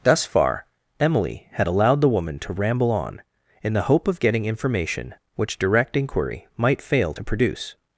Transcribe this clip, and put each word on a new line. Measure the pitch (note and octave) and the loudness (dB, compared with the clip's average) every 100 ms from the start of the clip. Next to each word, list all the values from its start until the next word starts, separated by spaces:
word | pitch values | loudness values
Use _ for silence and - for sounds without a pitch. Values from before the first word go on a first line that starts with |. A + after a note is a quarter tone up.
Thus | B2 D#3+ | 4 2
far, | - F2+ C2+ A1 - _ _ _ | 2 2 2 -2 -10 _ _ _
Emily | D3+ D3 D#2 A1+ _ | 0 2 0 -6 _
had | - F2+ | -2 0
allowed | F#2 A2 C#3+ | 2 2 4
the | C#3+ | 4
woman | G#2+ E2 D2 | 2 -2 -8
to | - | -8
ramble | F2+ G#2 B2 A#2+ | -2 -2 0 0
on, | G#2+ A#1 - _ _ _ _ | 0 -4 -12 _ _ _ _
in | G#2+ | -2
the | G#2+ | -2
hope | - D#3 - | 2 2 2
of | F3 | 0
getting | A2+ A2+ | 0 0
information | G#2+ A2+ C3+ A2 D#2+ - - - _ | -2 -4 -2 -2 -2 -6 -10 -16 _
which | - G#2+ - | -6 -6 -2
direct | F#2+ A2 C3 | 2 2 2
inquiry | C#3+ C#3 - C2+ A#1 _ - | -2 -2 -2 -2 -6 _ -2
might | A#2 C#3+ | 0 0
fail | - C#3 F2 | 0 0 0
to | - | -4
produce. | - A2 A#2 - - - _ | -4 0 0 -2 -12 -16 _